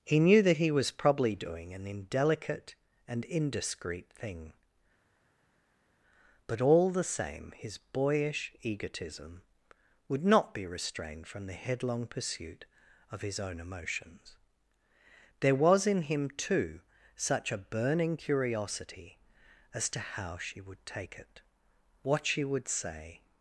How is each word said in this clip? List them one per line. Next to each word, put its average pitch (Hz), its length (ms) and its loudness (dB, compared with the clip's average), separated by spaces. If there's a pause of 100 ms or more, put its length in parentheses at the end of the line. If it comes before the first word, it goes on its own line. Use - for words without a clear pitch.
He 151 160 4
knew 190 220 8
that 180 160 6
he 160 140 4
was 139 200 2
probably 135 440 4
doing 85 380 -8
an 95 120 -8
indelicate 135 880 0 (320)
and 120 180 -4
indiscreet 113 880 -4
thing, 82 420 -10 (1900)
but 113 140 -2
all 165 300 8
the 180 140 0
same 78 520 -6
his - 220 -12
boyish 147 840 -2
egotism 87 800 -8 (680)
would 139 160 -2
not 202 300 6
be 98 120 -6
restrained 82 600 -8
from 101 200 -10
the 92 140 -10
headlong 120 460 -2
pursuit - 600 -8 (460)
of 104 100 -10
his 104 160 -6
own 92 220 -6
emotions. 85 760 -10 (1040)
There 135 160 6
was 185 300 6
in 196 180 2
him 143 260 -2
too 90 500 -2 (360)
such - 360 -2
a 110 60 -6
burning 151 600 0
curiosity 113 1000 -4 (560)
as 117 160 -4
to 123 100 -4
how 87 380 -6
she - 240 -10
would 95 240 -16
take - 300 -10
it - 260 -20 (600)
what 143 220 0
she - 180 0
would 139 240 -2
say. 80 540 -8 (180)